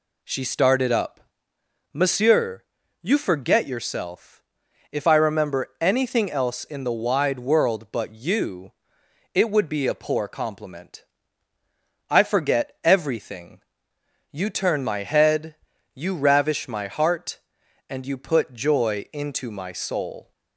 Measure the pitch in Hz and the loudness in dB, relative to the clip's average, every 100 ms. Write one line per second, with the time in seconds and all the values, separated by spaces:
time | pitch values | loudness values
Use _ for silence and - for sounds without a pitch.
0 | _ _ - - 131 - 131 131 127 117 | _ _ -10 -8 -6 2 4 4 2 0
1 | 92 _ _ _ _ _ _ _ _ 143 | 0 _ _ _ _ _ _ _ _ -2
2 | 180 - 220 202 101 95 _ _ _ _ | 0 2 4 4 2 -8 _ _ _ _
3 | 175 285 - 151 123 214 - 120 - 117 | 0 0 2 -2 2 2 2 -6 -6 -6
4 | 90 87 - _ _ _ _ _ _ 151 | -8 -12 -20 _ _ _ _ _ _ -2
5 | 165 156 156 156 151 135 127 _ 170 240 | 4 4 4 2 0 -2 -4 _ 0 0
6 | 262 247 202 135 123 - - 143 127 117 | 0 0 -2 -2 -2 -4 -10 -6 -4 -4
7 | 117 131 143 131 123 156 127 110 107 120 | -2 0 0 -2 0 2 2 -2 -6 -6
8 | 104 110 135 220 127 90 95 _ _ _ | -6 -6 -4 -2 -2 -6 -14 _ _ _
9 | _ _ _ 185 220 208 160 156 131 107 | _ _ _ 0 2 2 0 -2 -2 -2
10 | - 123 101 - 117 104 101 87 90 - | -2 -2 -2 -6 -8 -8 -14 -14 -18 -20
11 | _ _ _ _ _ _ _ _ _ _ | _ _ _ _ _ _ _ _ _ _
12 | _ 160 208 190 139 120 - _ 165 185 | _ 2 4 0 0 0 -2 _ 2 2
13 | 147 117 - 92 87 90 _ _ _ _ | 2 -6 -8 -14 -14 -20 _ _ _ _
14 | _ _ _ 143 202 - 190 147 127 104 | _ _ _ -6 -6 0 0 0 -2 -4
15 | 98 151 156 156 156 _ _ _ _ - | 0 4 4 2 -4 _ _ _ _ -8
16 | 175 175 143 143 147 147 - 110 101 - | -6 2 4 4 2 -4 -4 -6 -6 0
17 | 160 170 - - _ _ _ _ _ 131 | 0 0 -6 -14 _ _ _ _ _ -8
18 | 131 131 - 160 - 120 139 143 113 104 | -6 -8 2 2 2 -4 0 2 0 -2
19 | - 147 147 - 120 104 92 90 - 110 | -6 -8 -8 -6 -8 -8 -10 -10 -6 -4
20 | 90 87 - _ _ | -4 -10 -18 _ _